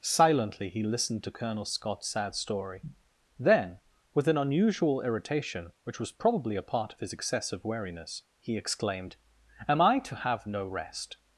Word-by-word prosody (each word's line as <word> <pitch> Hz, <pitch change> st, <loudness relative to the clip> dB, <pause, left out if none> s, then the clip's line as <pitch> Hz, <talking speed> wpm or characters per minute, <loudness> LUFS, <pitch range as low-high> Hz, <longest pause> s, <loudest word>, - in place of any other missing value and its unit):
Silently 130 Hz, -, +5 dB
he 110 Hz, +5 st, -4 dB
listened 110 Hz, -1 st, 0 dB
to -, -, -5 dB
Colonel 110 Hz, -3 st, -5 dB
Scott's 100 Hz, -1 st, -3 dB
sad 100 Hz, -3 st, -2 dB
story; 95 Hz, -3 st, -4 dB, 0.5 s
then, 90 Hz, +2 st, +5 dB, 0.3 s
with 145 Hz, +2 st, +3 dB
an 160 Hz, -, +6 dB
unusual 155 Hz, 0 st, +3 dB
irritation, 115 Hz, -, -3 dB
which -, -, -9 dB
was -, -, -5 dB
probably 215 Hz, -, +1 dB
a 95 Hz, -, -2 dB
part -, -, -3 dB
of -, -, -25 dB
his -, -, -6 dB
excessive -, -, -3 dB
weariness, 95 Hz, -8 st, -6 dB, 0.2 s
he 115 Hz, -2 st, -4 dB
exclaimed: 95 Hz, -4 st, -3 dB, 0.5 s
"Am 145 Hz, +3 st, +4 dB
I 250 Hz, +9 st, +8 dB
to 260 Hz, -, -9 dB
have 125 Hz, -2 st, -1 dB
no 100 Hz, -2 st, -4 dB
rest? 95 Hz, 0 st, -7 dB
110 Hz, 160 wpm, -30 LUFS, 100-145 Hz, 0.5 s, I